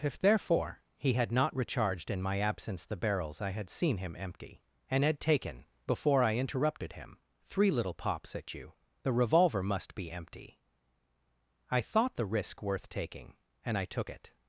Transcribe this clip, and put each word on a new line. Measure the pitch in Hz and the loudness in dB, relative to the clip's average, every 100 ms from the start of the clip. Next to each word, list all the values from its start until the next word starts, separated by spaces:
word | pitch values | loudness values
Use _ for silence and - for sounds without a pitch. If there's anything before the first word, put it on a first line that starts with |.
If, | 147 - | -4 2
therefore, | 190 214 - 170 160 - _ _ | 4 4 4 2 2 -8 _ _
he | 139 | 0
had | 120 113 | 2 2
not | 120 143 | 2 2
recharged | 131 120 - 104 92 - | 0 -2 0 0 0 -4
in | 95 | -2
my | 95 98 | 0 0
absence | 104 104 - 92 | 0 -2 -4 -6
the | - | -4
barrels | 95 110 98 78 - | -2 0 0 -2 -4
I | 98 | -4
had | 98 98 | -4 -4
seen | - 170 98 | 0 0 0
him | 92 | -2
empty, | 80 92 - - - _ _ _ | -6 -8 -8 -14 -16 _ _ _
and | 135 | 0
had | 147 156 | 2 0
taken, | - 151 - 62 - _ - | 2 0 0 -10 -16 _ -4
before | 127 147 135 | 0 4 4
I | 120 | 4
interrupted | 110 131 131 151 - 87 | 2 0 0 -2 -2 -8
him, | - 57 - _ _ | -8 -14 -16 _ _
three | - - 208 | -6 2 4
little | 135 95 | 4 0
pops | 85 107 85 - | -2 -2 -2 -4
at | - - | -8 -8
you, | 73 78 _ _ _ | -10 -12 _ _ _
the | 139 | 0
revolver | 120 117 160 180 110 | 2 6 6 6 4
must | 95 98 - | 0 -2 -4
be | - 85 | -6 -8
empty. | 87 85 113 110 _ _ _ _ _ _ _ _ _ _ _ _ | -8 -10 -14 -16 _ _ _ _ _ _ _ _ _ _ _ _
I | 127 | -2
thought | - 214 254 | 2 0 0
the | - | -2
risk | 101 107 - - | -2 0 -2 -2
worth | 101 95 - | -2 -2 -4
taking, | 104 85 - - - _ _ | -6 -6 -8 -16 -20 _ _
and | - 104 | -4 -4
I | |
took | 92 - - | -2 -4 -6
it." | - - _ | -10 -18 _